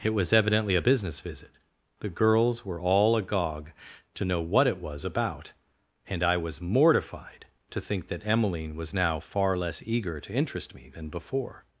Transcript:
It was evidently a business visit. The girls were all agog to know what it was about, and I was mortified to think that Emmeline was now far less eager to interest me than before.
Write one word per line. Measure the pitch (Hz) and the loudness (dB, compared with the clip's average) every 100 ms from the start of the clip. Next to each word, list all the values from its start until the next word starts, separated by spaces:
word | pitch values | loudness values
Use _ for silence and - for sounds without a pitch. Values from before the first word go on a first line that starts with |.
It | 113 | 0
was | 110 90 | 0 4
evidently | 110 104 107 107 | 4 6 2 2
a | 90 | 2
business | 82 131 95 78 | 4 2 0 -6
visit. | 87 76 - _ _ _ _ _ | -8 -10 -16 _ _ _ _ _
The | 104 | -10
girls | 90 110 110 117 120 | 2 4 4 2 0
were | 98 82 | -6 -2
all | 90 98 110 117 | 2 4 6 2
agog | 92 101 85 76 76 - - - _ | 0 0 0 -4 -10 -18 -20 -20 _
to | - | -4
know | 92 87 | 0 0
what | 82 107 139 | 2 2 2
it | 92 | 0
was | 85 76 | -6 -6
about, | 90 117 113 73 - _ _ _ _ _ - | -4 -2 -4 -6 -14 _ _ _ _ _ -8
and | 90 | -2
I | 87 87 | 2 0
was | 82 78 | -2 -6
mortified | 87 117 160 117 - 76 - - - _ _ | 0 4 6 4 0 -14 -14 -20 -20 _ _
to | - | -8
think | - 98 - | -4 -6 -4
that | 87 | -6
Emmeline | 101 113 107 85 80 78 | 0 2 2 0 -4 -6
was | 82 | -4
now | 98 87 78 | 0 0 0
far | - 101 98 92 | -4 0 0 0
less | 87 - 107 | -2 -6 -2
eager | 117 95 78 | -2 -2 -6
to | - | -4
interest | 113 151 - - | -2 -2 -4 -8
me | 71 69 | -12 -16
than | 82 78 | -12 -8
before. | 85 - 135 117 - _ _ | -8 -4 -4 -4 -12 _ _